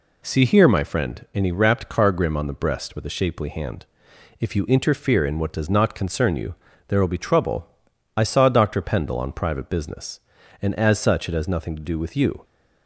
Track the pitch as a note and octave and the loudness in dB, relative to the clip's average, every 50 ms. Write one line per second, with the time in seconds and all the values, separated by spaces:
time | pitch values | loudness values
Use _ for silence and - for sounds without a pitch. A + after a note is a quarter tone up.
0 | _ _ _ _ _ - - C3+ C3 A#2+ - G#3 F#3 C#3 G2 D2+ C#2+ - - E2 | _ _ _ _ _ -2 2 2 2 6 8 8 8 8 6 4 0 0 -2 -2
1 | C#2 B1 A#1 - - _ - G2+ G2 F#2 F2 F#2 G#2+ A2 A#2 - - - - - | -2 -2 -6 -10 -16 _ -4 -2 -2 0 2 2 4 4 2 0 -4 -6 0 2
2 | A2 G2+ F#2 E2+ F2+ D#2+ D2+ D2+ D2 C#2+ C#2+ - - D#2 C2+ - - - - D2 | 2 2 2 2 0 0 0 -2 -4 -4 -4 -2 -2 -2 -2 -4 -8 -12 -12 -10
3 | C#2+ D2+ - - G2 F2 - - D2+ C#2 - D#2+ D2 B1+ G1+ G1+ - _ _ _ | -10 -10 -4 -4 -4 -4 -2 -6 -8 -8 -6 -6 -8 -8 -8 -12 -16 _ _ _
4 | _ _ - - - _ _ _ - - - G2+ F#2 - C3 C3 - D#3 C#3+ - | _ _ -20 -20 -20 _ _ _ -6 -4 -2 -4 0 2 2 2 2 0 -2 -2
5 | - - B2+ F2+ D2+ C#2+ D2+ D#2+ D#2+ D#2 - - D#2 D#2+ G2 G#2 A2 - - - | 0 0 2 2 2 0 -2 -2 -4 -4 -4 -6 -4 0 2 2 2 0 -2 -6
6 | G2 F2+ - - B2+ G#2 E2 B1+ G#1 - F2 _ _ _ _ _ _ _ G2 G2 | -6 -6 -2 0 0 0 0 -2 -6 -8 -10 _ _ _ _ _ _ _ 0 0
7 | F#2+ E2+ F2+ - - - E3 E3 - D2 A1 A1 - _ _ _ _ _ _ _ | 0 0 -2 -6 -2 0 0 0 0 0 -6 -6 -8 _ _ _ _ _ _ _
8 | _ _ _ A2 A2 - - C3+ C3 C3 A#2+ A#2+ G#2+ G2 - G2 F2 - A2+ G2 | _ _ _ -2 -2 2 4 4 4 6 6 4 4 4 0 -6 -4 -2 -2 -2
9 | D2+ B1+ B1 B1 B1 C2+ - - - E2 D2+ C2+ B1+ _ F2+ E2+ D2+ - - - | -2 -2 -4 -4 -4 -6 -6 -4 -4 -4 -4 -4 -6 _ -4 -4 -4 -6 -12 -12
10 | - - - - _ _ _ _ _ - - _ - G2 - - A2 A2 G#2+ - | -14 -16 -16 -18 _ _ _ _ _ -20 -12 _ -4 -4 -2 2 2 2 2 2
11 | - A#2 F#2 E2 - - E2 D#2+ D#2 F#2+ F#2 E2 - E2+ D#2+ D#2 D2+ E2+ E2 D#2 | 2 0 0 0 -2 -4 -4 -4 -2 -2 -4 -4 -4 -6 -8 -8 -6 -6 -4 -4
12 | E2 - - C#3 C#3 - - - - _ _ _ _ _ _ _ _ | -4 -4 -2 0 0 0 -2 -4 -16 _ _ _ _ _ _ _ _